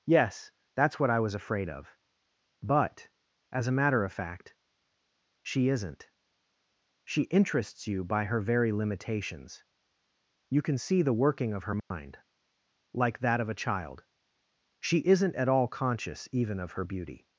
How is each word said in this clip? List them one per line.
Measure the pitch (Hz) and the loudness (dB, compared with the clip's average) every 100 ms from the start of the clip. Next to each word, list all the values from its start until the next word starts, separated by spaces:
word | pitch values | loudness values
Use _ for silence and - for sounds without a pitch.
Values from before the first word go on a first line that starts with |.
"Yes, | - 160 110 - - _ _ | 6 4 4 -2 -20 _ _
that's | - 151 - | 0 0 2
what | 135 | 2
I | 117 | 4
was | 110 | 2
afraid | 101 - 104 90 | -2 -4 -4 -4
of. | 71 - _ _ _ _ _ _ _ | -8 -14 _ _ _ _ _ _ _
But, | 101 143 113 - - _ _ _ _ | 0 2 2 -4 -20 _ _ _ _
as | 127 120 | -2 0
a | |
matter | 131 143 127 | 2 4 4
of | 98 | 2
fact, | - 87 87 - _ _ _ _ _ _ _ _ _ | -2 -8 -8 -16 _ _ _ _ _ _ _ _ _
she | - 135 127 | -4 0 2
isn't. | 135 92 69 - _ _ _ _ _ _ _ _ _ | 0 -4 -10 -20 _ _ _ _ _ _ _ _ _
She | - - | -6 -4
interests | 147 185 202 139 104 - - | 2 2 4 0 -2 -10 -4
you | 98 | -4
by | 90 107 | 0 -2
her | 101 117 | 0 -2
very | 101 120 117 | 2 2 2
limitations. | 104 107 101 - 107 - 78 64 - _ _ _ _ _ _ _ _ _ | 0 -2 -4 -4 -4 -6 -12 -14 -20 _ _ _ _ _ _ _ _ _
You | 143 | -2
can | 151 135 | 0 -4
see | - 190 | 0 2
the | 143 | 2
working | 113 139 147 120 | 2 2 2 -4
of | 101 | -4
her | 107 | -4
mind, | 104 - 85 71 - _ _ _ _ _ _ _ | -6 -4 -10 -10 -20 _ _ _ _ _ _ _
like | 117 120 - | -2 -2 0
that | 123 117 | 0 0
of | 110 | -2
a | |
child. | 107 - 98 78 69 _ _ _ _ _ _ _ _ | -4 -4 -4 -6 -14 _ _ _ _ _ _ _ _
She | - 170 - | 0 2 4
isn't | 190 190 - | 4 4 2
at | 127 | 2
all | 131 123 | 4 2
conscious | - 131 117 - 76 - | 0 -2 0 -4 -10 -4
even | 127 110 98 | -2 0 -2
of | 90 | -4
her | - | -6
beauty." | 90 95 80 60 _ | -4 -6 -8 -12 _